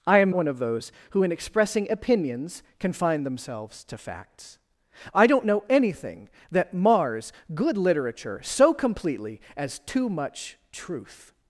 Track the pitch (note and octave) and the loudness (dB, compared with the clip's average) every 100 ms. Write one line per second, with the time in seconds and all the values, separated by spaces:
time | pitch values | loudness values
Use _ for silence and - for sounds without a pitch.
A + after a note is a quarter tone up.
0 | - G3+ G3 F3+ D#3 B2+ A#2+ A2+ - - | 6 6 6 2 -2 -2 -2 -2 -6 -20
1 | - G3 F#3 E3+ - A3 G#3 A3 G3+ G#3+ | -4 0 0 0 -2 0 2 0 -2 -4
2 | - A#3 C#3+ A#2+ D#3+ - _ _ F#3+ D#3 | 2 2 2 -4 -8 -12 _ _ -6 0
3 | E3+ D#3 C3+ B2+ - A2+ A2 - - A2+ | 0 0 -2 -6 -8 -10 -12 -16 -16 -14
4 | - F2 - _ - - _ _ _ - | -12 -12 -16 _ -20 -20 _ _ _ -20
5 | - F#3 A#3 C4+ G#3+ G#3 - C4+ A#3 D#3+ | -4 4 6 4 2 -2 2 2 2 -2
6 | G#2+ E2+ G2+ _ _ F3+ - F3+ G3+ A3 | -12 -12 -20 _ _ -2 0 2 4 4
7 | C#3 A2+ - - - D#3 D4 G3+ F3+ D3+ | 2 -4 -10 -20 -12 -2 -2 2 2 2
8 | B2 - A2+ G2 - - D4 D#4+ B3 G#3 | 0 -6 -10 -10 -8 4 4 6 -2 -2
9 | F3 A2+ G#2+ A2 - - C#3 - - C4 | -4 -4 -8 -12 -16 -10 -10 -10 -6 -2
10 | B3 E3+ C#3 - - - _ - - D3+ | -2 -4 -6 -8 -16 -18 _ -18 -10 -10
11 | - - - _ | -12 -20 -20 _